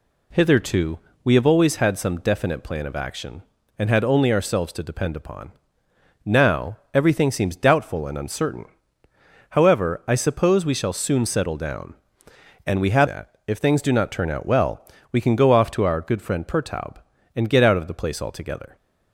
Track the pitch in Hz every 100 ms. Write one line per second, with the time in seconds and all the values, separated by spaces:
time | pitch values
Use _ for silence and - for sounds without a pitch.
0 | _ _ _ - 165 131 - 95 80 82
1 | _ _ 127 123 131 165 165 - 107 95
2 | 98 87 107 98 92 71 - 80 73 69
3 | 65 - - 67 - _ _ - 107 113
4 | 113 139 131 107 - 98 85 - 78 -
5 | 90 73 69 50 55 _ _ _ _ _
6 | _ _ 104 120 131 73 65 110 _ 139
7 | 160 156 143 - 95 90 127 156 - 85
8 | 71 71 71 - 156 62 - _ _ _
9 | _ _ _ _ _ 143 175 143 85 85
10 | - 123 - - 175 190 160 131 101 -
11 | - 139 113 107 85 76 78 57 50 -
12 | _ _ - _ - _ - 95 95 127
13 | 143 50 - _ - 107 143 147 143 120
14 | 92 - 85 71 - 127 73 55 - -
15 | _ 123 123 113 135 120 110 - 95 82
16 | - 110 - 90 80 165 - - - -
17 | _ _ _ - 113 131 117 95 82 87
18 | 82 71 57 - 80 65 - _ _ _
19 | _